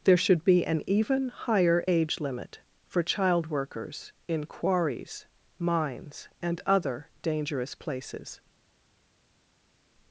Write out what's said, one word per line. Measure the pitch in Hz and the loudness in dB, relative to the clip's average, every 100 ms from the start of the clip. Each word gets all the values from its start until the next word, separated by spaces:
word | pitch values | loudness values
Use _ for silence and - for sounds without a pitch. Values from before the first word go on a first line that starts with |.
There | - 180 | 6 6
should | - 170 - | 6 4 6
be | 180 | 4
an | - 160 - | 4 -2 2
even | 202 220 269 262 | 0 2 0 -2
higher | - - 208 175 170 - | -6 0 4 4 4 2
age | 170 160 - | 2 0 -2
limit | 143 123 - - _ _ _ | -4 -4 -8 -16 _ _ _
for | 180 | -2
child | 165 - 190 175 160 | -2 0 2 2 0
workers | 147 139 117 104 - - _ - | -4 -4 -6 -8 -10 -16 _ -6
in | 160 151 | -4 -4
quarries, | - 180 180 160 120 - - - _ _ _ | -4 0 2 0 -4 -10 -14 -18 _ _ _
mines, | 170 170 151 123 143 - - _ | 0 0 -2 -6 -12 -16 -20 _
and | 175 175 - | -4 -2 2
other | 196 165 123 - _ | 2 0 -6 -10 _
dangerous | 165 156 147 139 127 | -4 -2 -2 -4 -4
places. | - - 131 - - - - _ _ _ _ _ _ _ _ _ _ _ _ _ _ _ _ _ | -6 -8 -8 -8 -12 -12 -18 _ _ _ _ _ _ _ _ _ _ _ _ _ _ _ _ _